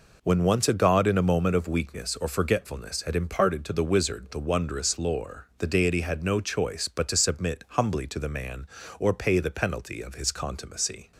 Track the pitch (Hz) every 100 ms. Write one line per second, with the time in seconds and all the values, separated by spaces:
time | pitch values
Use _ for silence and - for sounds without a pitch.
0 | _ - - 90 87 113 131 107 95 95
1 | 101 95 90 85 90 90 82 85 78 60
2 | 57 - 82 - 85 104 - 69 57 -
3 | - 85 87 - 190 80 73 82 80 98
4 | 78 58 64 76 73 90 80 69 - -
5 | 85 71 - - - _ 80 95 87 87
6 | 82 78 90 104 101 - 71 - - -
7 | 78 90 - 78 87 - - - 117 80
8 | 65 - 73 71 64 64 69 - - -
9 | 101 92 - 92 87 - 92 62 - 52
10 | 60 64 65 - 71 64 - - - -
11 | -